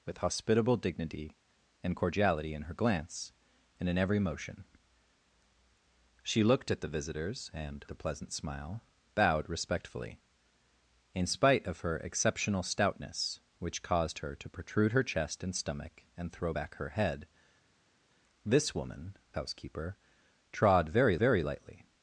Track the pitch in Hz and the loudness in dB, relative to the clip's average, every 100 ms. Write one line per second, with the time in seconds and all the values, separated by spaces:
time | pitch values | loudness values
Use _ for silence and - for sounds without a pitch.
0 | - - 90 - - 110 113 120 95 82 | -10 -2 -2 -2 2 2 4 2 0 -4
1 | 80 78 78 - _ _ _ _ 92 87 | -6 -6 -10 -14 _ _ _ _ -4 0
2 | 90 87 101 78 78 76 73 82 117 90 | 0 4 4 4 -2 -6 -8 0 0 0
3 | 80 - - _ _ _ _ _ 90 90 | -4 -12 -14 _ _ _ _ _ 0 2
4 | 95 104 92 - - - - _ _ _ | 2 2 0 -2 -10 -14 -20 _ _ _
5 | _ _ _ _ _ _ _ _ _ _ | _ _ _ _ _ _ _ _ _ _
6 | _ _ - 117 107 139 - 98 78 76 | _ _ 0 4 6 6 2 -2 0 -4
7 | 73 76 85 135 - 82 73 71 - - | -4 -4 -4 -6 -10 -8 -8 -10 -12 -6
8 | 80 73 95 - 78 69 73 110 _ _ | -6 -6 -8 -8 -8 -8 -8 -10 _ _
9 | _ - 98 78 73 82 - 85 - - | _ 2 4 4 -2 -8 -2 -4 -4 -10
10 | 58 - _ _ _ _ _ _ _ _ | -10 -14 _ _ _ _ _ _ _ _
11 | _ 95 90 - 135 127 98 87 85 80 | _ -2 -2 4 4 4 0 -6 -4 -4
12 | 92 - - - - 95 - - 101 - | -4 0 0 0 -2 -2 -2 0 0 0
13 | - - - - _ _ 85 - - 87 | -12 -6 -6 -8 _ _ -6 -6 0 0
14 | 80 - 73 71 - - - - 107 123 | 0 -4 -8 -10 -12 -12 -2 2 4 4
15 | 127 82 78 - 92 92 - 71 71 - | 2 -2 -2 -4 -6 -4 -6 -6 -10 -16
16 | _ - 85 - 85 78 76 - 73 110 | _ -10 -10 -4 -2 -2 -6 -8 -6 0
17 | 98 71 73 _ _ _ _ _ _ _ | 0 -2 -10 _ _ _ _ _ _ _
18 | _ _ _ _ 104 135 - - 64 53 | _ _ _ _ 2 2 2 -4 -6 -10
19 | 90 - _ - 65 - 67 - 82 101 | -12 -14 _ -8 -8 -10 -10 -8 -8 -10
20 | _ _ _ _ _ - 107 92 80 104 | _ _ _ _ _ 4 6 6 6 4
21 | 131 82 120 104 71 69 - - - _ | 4 4 4 4 2 -4 -10 -20 -20 _